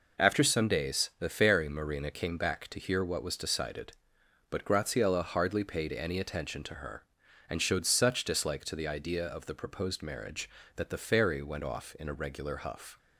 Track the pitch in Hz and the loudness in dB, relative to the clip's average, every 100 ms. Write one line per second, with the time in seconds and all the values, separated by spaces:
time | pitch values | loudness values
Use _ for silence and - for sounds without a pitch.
0 | _ - 98 - 143 120 110 87 67 - | _ 4 4 6 4 4 4 2 2 0
1 | - _ 85 - 107 92 76 73 76 71 | -2 _ -4 6 6 6 2 -4 -2 -2
2 | 73 - 87 85 85 76 - - - 95 | -4 -4 -4 0 -2 -2 -8 -10 0 0
3 | 90 87 87 - - - 62 - - - | 0 -4 -4 -6 -2 -2 -2 -8 -12 -18
4 | _ _ _ _ _ - - 101 107 123 | _ _ _ _ _ -6 2 2 4 2
5 | 101 90 87 87 90 104 104 82 78 73 | 4 4 2 0 2 2 0 -2 -2 -2
6 | 85 90 95 85 73 - 73 71 71 - | -2 -2 -2 -4 -4 -8 -8 -10 -10 -12
7 | _ _ _ - - 82 - 92 82 - | _ _ _ -20 -6 -2 2 2 2 4
8 | 123 127 - 82 - 71 - 78 76 73 | 4 4 -2 0 0 -4 -6 -4 -4 -4
9 | 78 87 85 82 - 76 - - 92 92 | -2 -2 -2 -6 -8 -8 -8 -4 -4 -4
10 | 78 65 52 80 - - - - 85 - | -6 -8 -8 -10 -12 -14 -16 -8 -6 -6
11 | - 113 101 71 71 73 67 62 - - | 2 4 4 2 -4 -4 -4 -6 -10 -10
12 | 78 71 76 69 71 69 - - - - | -8 -4 -6 -6 -6 -6 -8 -10 -16 -20
13 | _ | _